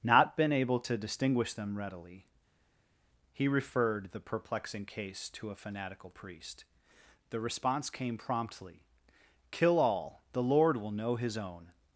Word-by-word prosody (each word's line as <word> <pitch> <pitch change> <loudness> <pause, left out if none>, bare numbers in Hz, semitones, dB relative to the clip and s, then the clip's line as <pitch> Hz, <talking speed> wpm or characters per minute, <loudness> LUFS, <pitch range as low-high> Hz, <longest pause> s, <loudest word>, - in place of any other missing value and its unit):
Not 115 0 +8
been 155 -1 +4
able 130 -3 +3
to 120 -1 -1
distinguish 120 +3 +1
them 105 -2 -6
readily, 95 -2 -10 1.1
he 140 - 0
referred 120 -7 +1
the - - -9
perplexing 100 -2 -6
case 100 -2 -7
to 110 - -9
a - - -9
fanatical 100 -2 -10
priest. 90 -2 -13 0.6
The 115 - -4
response 130 +5 -1
came 120 -3 -5
promptly: 110 -7 -5 0.7
"Kill 170 0 +5
all; - - +1
the 125 - 0
Lord 150 +3 +6
will 105 -1 -6
know 110 +3 -1
his 120 -2 -3
own!" 90 -4 -9
110 Hz, 140 wpm, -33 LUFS, 100-130 Hz, 1.1 s, Not